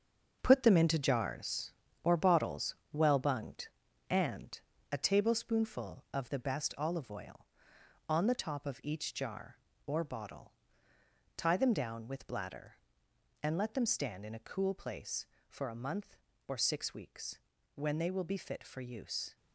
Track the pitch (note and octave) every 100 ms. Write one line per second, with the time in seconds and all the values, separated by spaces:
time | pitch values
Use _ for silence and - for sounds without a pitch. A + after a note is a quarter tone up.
0 | _ _ _ _ - C4+ A#3 F3 E3 D#3+
1 | C#3 A#2+ F#2 A#1 - - - _ _ _
2 | E3+ E3+ F#3 E3+ G2 C#3+ - - _ D3
3 | D#3 C#3 C#3+ B2+ G#2+ - - _ _ _
4 | _ F#3+ D3+ F#2+ B1+ - _ _ _ C#3
5 | - G3+ G3+ A3+ - A3 A3 - G2+ -
6 | _ C#3 B2+ C3+ C3+ C#3 - - D3+ F3
7 | B2+ G2+ - - _ _ - - - _
8 | - D#3 G#3 B3 - C#3+ C#3+ B2+ D3 D#3
9 | - - B2 G#2 - - _ _ - D#3
10 | D3+ A#2 G2+ D#2 - _ _ _ _ _
11 | _ _ _ - E3 F#3 B3+ F#3+ A#2 A2+
12 | A2+ C3+ - A2+ F#2 B1+ G#2+ - _ _
13 | _ _ _ _ D3+ E3 A3 C4+ A#3+ -
14 | C3 F#2 G#2 A2+ - - F#3+ F#3+ B2 F2
15 | - - - _ _ - C3 A#2 C3 F#3+
16 | - - _ _ - B2+ - D3 - -
17 | F2+ - - - _ _ _ - D3 D3+
18 | E3+ F#3 E3 G3 - - - - B2 A#2
19 | - - - _ _